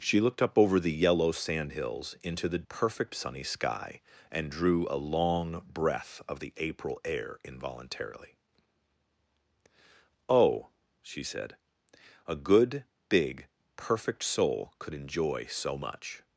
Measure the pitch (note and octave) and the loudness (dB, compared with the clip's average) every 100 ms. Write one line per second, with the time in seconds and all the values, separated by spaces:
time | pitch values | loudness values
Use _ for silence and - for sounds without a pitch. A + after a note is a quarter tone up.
0 | - G#2 A#2 - B2+ - G#2 F#2+ E2+ D#2 | 4 4 4 2 4 6 8 6 2 2
1 | F2 F2 E2 D#2+ - D#2+ D2+ C#2 B1 A#1 | 4 4 2 0 -2 -2 -4 -6 -6 -6
2 | - - F2 E2+ F2 E2+ D#2+ - A2+ - | -10 -10 -8 -4 -2 -4 -6 -2 -2 0
3 | A#2 - B1+ C2 - - B1+ A1 - - | -6 -6 -8 -8 -10 -4 -4 -4 -8 -16
4 | _ - _ D#2+ D#2 D2 F2 F2 E2+ C#2+ | _ -20 _ -6 -6 0 2 4 0 -4
5 | D2 D#2+ E2+ E2+ E2 E2 - - D#2+ B1+ | -2 0 2 0 -2 -8 -10 0 0 0
6 | - - - D2 D2 - D#2+ D2+ D2 C2 | -8 -16 -10 -10 -10 -6 -8 -6 -8 -6
7 | E2 D2 A1+ - - C2 C2+ B1 B1+ - | -4 -6 -6 -12 -16 -10 -10 -10 -14 -10
8 | A1+ - - _ _ _ _ _ _ _ | -10 -10 -20 _ _ _ _ _ _ _
9 | _ _ _ _ _ _ _ _ _ - | _ _ _ _ _ _ _ _ _ -20
10 | _ _ - B2+ F2+ A1 - _ _ _ | _ _ 4 6 6 4 -6 _ _ _
11 | - C#2+ - - G#1 - _ _ _ _ | -14 -10 -8 -8 -10 -14 _ _ _ _
12 | - - - D#2 C#2+ G2+ B2 C#3+ - _ | -20 -16 -8 -6 6 8 8 0 -12 _
13 | _ F#2 C#2 C2 - _ _ - - A2+ | _ 2 2 -6 -16 _ _ -16 -2 -2
14 | - A#2+ - - E2 A1 G1+ _ - D2 | -2 -4 -4 2 2 0 -6 _ -12 -10
15 | C#2 E2 D#2 B1+ A1+ - C#2+ C#2 B1 - | -6 -2 -2 -4 -8 -6 -4 -4 -8 -10
16 | - - _ | -14 -16 _